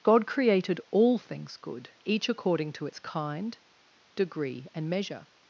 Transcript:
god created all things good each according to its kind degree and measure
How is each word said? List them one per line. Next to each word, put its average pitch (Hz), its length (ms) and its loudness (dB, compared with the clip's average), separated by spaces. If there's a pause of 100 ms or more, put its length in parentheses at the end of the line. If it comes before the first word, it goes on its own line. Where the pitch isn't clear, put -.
god 220 220 6
created 196 640 2
all 233 300 4
things 143 380 -10
good 127 340 -12 (140)
each 214 220 0
according 160 460 0
to 151 140 -8
its - 140 -10
kind 160 580 -6 (580)
degree 139 580 -2
and 160 160 -4
measure 175 380 -4 (220)